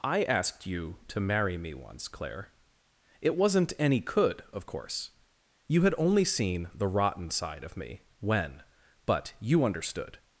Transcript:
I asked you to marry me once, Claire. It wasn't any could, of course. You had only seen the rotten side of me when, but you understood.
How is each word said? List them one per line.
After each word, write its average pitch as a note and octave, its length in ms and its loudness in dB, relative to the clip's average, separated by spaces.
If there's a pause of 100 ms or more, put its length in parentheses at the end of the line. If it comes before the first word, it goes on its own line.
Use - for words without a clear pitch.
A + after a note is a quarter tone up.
I E3 200 0
asked - 420 0
you F2 320 -4 (120)
to - 100 -4
marry G2+ 380 0
me E2 180 -8
once, B1 320 -12
Claire. C#2 440 -10 (720)
It D3+ 140 2
wasn't F#3 420 4
any C#3 240 4
could, - 500 0
of F#2+ 140 -10
course. - 460 -8 (560)
You E3 160 4
had G3 120 4
only F#3 300 4
seen F2+ 480 -2
the G2+ 140 -2
rotten F#2+ 420 0
side D#2 340 -4
of E2 140 -12
me B1 240 -10 (180)
when, F2+ 440 0 (420)
but - 340 0
you C#3 240 4
understood. E2+ 540 -4 (240)